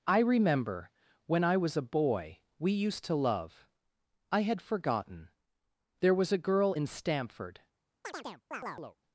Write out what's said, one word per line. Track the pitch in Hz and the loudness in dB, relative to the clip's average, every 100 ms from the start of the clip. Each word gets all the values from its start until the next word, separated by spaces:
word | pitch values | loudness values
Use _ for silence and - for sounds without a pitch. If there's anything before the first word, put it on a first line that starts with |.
| - | 4
I | 202 | 4
remember, | 240 247 202 139 110 90 87 _ _ _ - | 4 4 4 4 0 -6 -10 _ _ _ -2
when | 170 | 2
I | 175 190 | 4 2
was | 170 156 | 2 -2
a | 123 | -2
boy, | 156 147 104 78 - _ _ | 0 2 0 -4 -16 _ _
we | 170 | -2
used | 202 208 - | 0 -2 -4
to | - | -4
love. | 156 131 101 82 - _ _ _ _ _ _ _ | 0 0 0 -4 -16 _ _ _ _ _ _ _
I | 202 | -2
had | 208 233 | 0 -2
forgotten. | - 208 151 113 95 87 82 _ _ _ _ _ _ _ | -4 -4 0 -2 -4 -14 -16 _ _ _ _ _ _ _
There | 180 | 2
was | 185 185 | 2 2
a | 196 | 0
girl | 170 196 202 | 0 2 2
in | 165 147 | 0 -4
Stamford... | - - 147 120 - 90 - _ _ _ _ 427 339 247 160 _ 247 233 143 127 82 _ | -4 -2 -2 -4 -10 -14 -14 _ _ _ _ -14 -12 -12 -16 _ -10 -10 -10 -14 -18 _